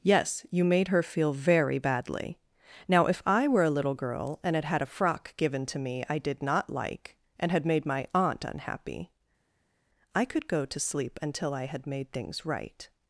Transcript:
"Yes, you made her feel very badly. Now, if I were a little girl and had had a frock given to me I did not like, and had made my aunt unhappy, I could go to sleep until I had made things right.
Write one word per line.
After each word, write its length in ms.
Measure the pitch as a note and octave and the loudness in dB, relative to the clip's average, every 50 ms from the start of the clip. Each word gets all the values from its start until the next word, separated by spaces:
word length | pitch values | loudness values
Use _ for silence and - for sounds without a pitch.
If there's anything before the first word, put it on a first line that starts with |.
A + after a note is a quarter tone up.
| _ | _
"Yes, 420 | F#3 G3+ E3+ - - - - - - | 6 4 4 4 0 -6 -8 -8 -4
you 140 | - F3+ F3 | 0 2 4
made 240 | F3 F3+ F3+ F#3+ | 4 4 4 4
her 160 | F#3 F#3 F3 E3+ | 4 4 2 2
feel 300 | - - E3+ D#3 D3+ C#3 | 2 0 0 2 2 0
very 440 | C#3 C3+ F3 F3 E3 D3 C3+ C3+ | 2 4 6 6 6 6 2 0
badly. 640 | C3+ C3 C#3 C3 B2 C3 - C#2+ - - - E3 _ _ _ _ _ _ - - - - | 0 0 0 0 0 -2 -4 -6 -6 -6 -8 -10 _ _ _ _ _ _ -20 -20 -16 0
Now, 180 | - F#3 F3 E3+ | 4 4 6 6
if 160 | - F3+ - - | 4 2 0 0
I 220 | - G3 A3+ C#4 | 2 2 2 4
were 160 | D4 C4 G3+ E3+ | 4 4 4 4
a 60 | D#3 | 4
little 240 | D3 C#3+ C#3 C#3 C#3 | 2 2 0 0 -2
girl 460 | - C3+ B2 A#2+ - - C3+ D#3 - - | 0 -2 -4 -2 -4 -4 -6 -6 -4 -2
and 120 | F3+ D#3+ | -2 0
had 100 | D#3+ D3+ | 0 0
had 160 | D3 D#3+ D3+ | 0 -2 -2
a 40 | C#3 | -2
frock 480 | - - - G3 E3+ D#3 - _ - _ | -4 -2 0 0 0 0 -2 _ -18 _
given 280 | - E3 D3+ C3+ C3 C3+ | -2 -2 0 0 -2 -4
to 120 | C3 - C#3+ | -4 -4 -4
me 240 | C3+ B2+ B2+ B2+ B2 - | -4 -4 -4 -6 -4 -4
I 80 | D3+ | -4
did 240 | D#3 - C#3+ C3+ - | -2 -2 -4 -4 -2
not 280 | C#3+ C#3 D3 F#3 - - | -2 0 0 0 0 -2
like, 480 | - C3 A2+ - - - _ - _ _ _ _ _ - | -6 -6 -6 -6 -8 -10 _ -20 _ _ _ _ _ -4
and 120 | F3 E3+ | -2 0
had 140 | F#3 E3+ C#3+ | 0 0 2
made 200 | E3 D#3+ D#3 D#3 | 2 0 2 0
my 220 | D3+ C3+ C3+ B2 - - | 0 -4 -4 -4 -2 0
aunt 320 | F3+ F#3 D#3+ - - - | 0 2 0 -2 -4 -8
unhappy, 680 | - - C#3+ - - - - _ - A#1+ - F3 _ _ _ _ _ _ _ _ _ _ _ _ _ _ _ _ _ _ _ _ _ _ | -8 -8 -8 -8 -8 -10 -8 _ -12 -10 -10 -12 _ _ _ _ _ _ _ _ _ _ _ _ _ _ _ _ _ _ _ _ _ _
I 100 | F#3+ - | -2 -2
could 240 | - - D#4+ - - | 0 -2 -4 -2 0
go 160 | F3+ D#3 C#3 | -2 -2 -2
to 160 | - - D3 | -4 -6 -6
sleep 380 | - - - D3 C3 A#2+ - - | -6 -4 -2 -4 -4 -4 -6 -6
until 320 | - D3+ C#3+ - - D3 | -6 -6 -4 -4 -4 -4
I 140 | C#3+ C3+ C3 | -4 -4 -6
had 200 | C3+ D#3 C3 C3 | -6 -8 -8 -8
made 240 | C#3+ C#3 C#3 C3+ _ | -6 -6 -6 -8 _
things 340 | - C3+ G#2+ - - - - | -8 -8 -8 -8 -10 -8 -6
right. 420 | D#3 D3 G2 - - _ - - - _ _ _ | -6 -6 -6 -6 -10 _ -18 -20 -20 _ _ _